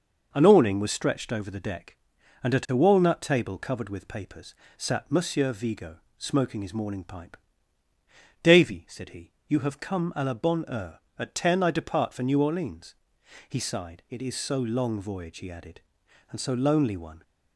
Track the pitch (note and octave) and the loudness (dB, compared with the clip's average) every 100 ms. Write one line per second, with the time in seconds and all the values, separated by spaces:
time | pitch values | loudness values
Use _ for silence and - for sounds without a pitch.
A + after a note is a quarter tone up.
0 | _ _ _ C#3+ E3+ G3+ A2 G2 G#2 - | _ _ _ 6 10 10 8 2 -2 -2
1 | C#3+ - - A2 G2+ G2 G#2 F#2 - _ | -4 -4 -6 -6 -6 -8 -8 -8 -12 _
2 | _ _ _ _ B2 B2+ - B2+ F#3 G3 | _ _ _ _ 0 0 0 4 6 6
3 | F3 E3 - C3+ G#2 F#2+ - A#2+ G#2 G2 | 4 0 -2 -2 -2 -8 -6 -6 -6 -8
4 | - A2+ F#2 E2 - _ - _ - A#2+ | -10 -12 -12 -16 -20 _ -20 _ -4 -4
5 | - D3+ F3 - C3+ G#2 A#2 G#2+ E2+ E2 | 0 -2 0 -2 -2 -2 -6 -6 -10 -16
6 | _ _ - C#3 B2+ A2+ G2 A2 G#2 G2 | _ _ -2 0 0 -4 -8 -6 -6 -6
7 | F2+ F2+ E2+ - _ _ _ _ _ _ | -10 -14 -16 -20 _ _ _ _ _ _
8 | _ - - _ E3 F3 B2+ F2+ - - | _ -20 -20 _ 8 8 8 -2 -14 -16
9 | G2 F2 E2+ _ _ D3 C#3 - - F#3+ | -14 -14 -18 _ _ -2 -2 -6 -6 -2
10 | E3+ D3+ C3+ A2+ E3 E3+ - B2 F2 D#2+ | -2 -2 -4 0 0 0 -4 -8 -8 -14
11 | _ - B2 - F3 F3+ F3 D#3 - D#3+ | _ -10 -8 -2 0 2 2 0 -2 -2
12 | B2 - B2+ C#3+ D3 F3 C#3 E2 - _ | -2 -2 0 2 2 0 -6 -10 -18 _
13 | _ _ _ - - C3 - A2 F2 F2 | _ _ _ -20 -8 -6 -4 -6 -8 -16
14 | _ A#2 B2+ - - C3+ A#2 A#2+ B2 G#2+ | _ -8 -8 -6 -4 -2 0 0 -2 -2
15 | G2 F#2+ E2 - F#2 E2+ F2 - _ _ | -6 -8 -10 -12 -12 -12 -16 -20 _ _
16 | _ _ _ A2 - B2 C#3 D#3 C3 F#2 | _ _ _ -10 -4 0 2 2 2 -2
17 | D#2+ D#2+ _ _ _ | -10 -18 _ _ _